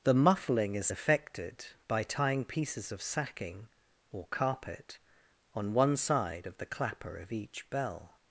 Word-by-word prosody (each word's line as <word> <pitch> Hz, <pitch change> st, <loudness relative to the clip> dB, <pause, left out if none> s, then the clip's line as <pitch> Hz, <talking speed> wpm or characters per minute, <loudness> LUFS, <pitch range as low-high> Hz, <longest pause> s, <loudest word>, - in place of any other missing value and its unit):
The 130 Hz, -, +7 dB
muffling 130 Hz, -, +5 dB
is 100 Hz, -1 st, +1 dB
effected 150 Hz, -1 st, 0 dB, 0.2 s
by 110 Hz, -1 st, +1 dB
tying 135 Hz, -1 st, +1 dB
pieces 145 Hz, -10 st, -4 dB
of -, -, -8 dB
sacking, 95 Hz, +6 st, -4 dB, 0.4 s
or -, -, -10 dB
carpet, 130 Hz, 0 st, -3 dB, 0.6 s
on 105 Hz, +1 st, -3 dB
one 135 Hz, +3 st, +6 dB
side 105 Hz, -, +1 dB
of -, -, -11 dB
the -, -, -7 dB
clapper -, -, -5 dB
of 90 Hz, +6 st, -12 dB
each 105 Hz, -2 st, -7 dB
bell. 135 Hz, -2 st, -5 dB
130 Hz, 145 wpm, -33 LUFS, 105-140 Hz, 0.6 s, The